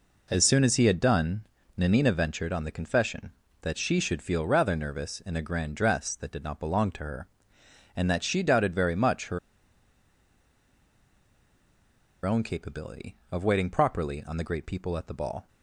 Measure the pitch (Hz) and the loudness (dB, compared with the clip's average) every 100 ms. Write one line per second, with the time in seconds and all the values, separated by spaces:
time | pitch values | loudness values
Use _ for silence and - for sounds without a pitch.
0 | _ _ _ 92 - 135 127 127 117 90 | _ _ _ 2 4 6 4 6 4 6
1 | 127 98 80 98 - _ _ - 90 110 | 4 4 2 -2 -8 _ _ 0 4 6
2 | 143 82 80 - 82 85 78 - 80 127 | 4 4 0 0 -4 -2 -4 -6 0 0
3 | 107 - - _ _ _ 80 80 - 175 | 0 -6 -14 _ _ _ -6 -4 0 0
4 | - 76 - 85 80 151 127 82 73 71 | 0 -4 -2 -2 2 2 2 0 -4 -6
5 | 73 - - 80 78 85 76 73 110 80 | -8 -10 -6 -6 -2 -4 -4 0 0 0
6 | - - 71 76 76 76 78 95 104 - | -4 -10 -10 -8 -8 -6 -2 0 0 -4
7 | 73 65 - _ _ _ - - _ - | -10 -10 -12 _ _ _ -20 -20 _ -2
8 | 90 87 - 185 170 120 101 90 87 85 | 0 0 0 -2 2 2 2 0 0 2
9 | 123 - - 87 _ _ _ _ _ _ | 0 0 -6 -8 _ _ _ _ _ _
10 | _ _ _ _ _ _ _ _ _ _ | _ _ _ _ _ _ _ _ _ _
11 | _ _ _ _ _ _ _ _ _ _ | _ _ _ _ _ _ _ _ _ _
12 | _ _ 92 113 110 82 - 76 78 - | _ _ 0 0 0 -6 -6 -10 -12 -12
13 | - - _ 90 101 98 90 - 143 - | -16 -16 _ -2 2 2 2 2 0 0
14 | 73 71 - 80 82 82 - 90 92 82 | -4 -6 -6 -6 -4 -4 -4 -6 -4 -6
15 | - 73 67 - - _ | -6 -6 -6 -6 -12 _